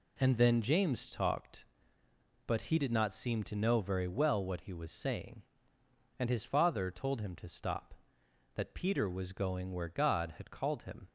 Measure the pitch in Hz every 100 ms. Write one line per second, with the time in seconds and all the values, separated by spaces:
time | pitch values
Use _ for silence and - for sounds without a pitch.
0 | _ - 131 117 120 120 107 170 185 123
1 | - - 92 - - - - _ _ _
2 | _ _ _ _ - 110 - 156 135 117
3 | 107 - 123 117 101 104 110 120 95 92
4 | 90 98 151 110 92 90 - 87 82 -
5 | 139 104 - 107 - _ _ _ _ _
6 | _ - 120 120 - 147 170 120 92 -
7 | 135 131 104 87 85 - 95 85 - -
8 | _ _ _ _ _ - 101 - 185 160
9 | 101 90 92 92 95 92 92 92 85 110
10 | 147 92 82 - 95 - 147 135 - -
11 | 98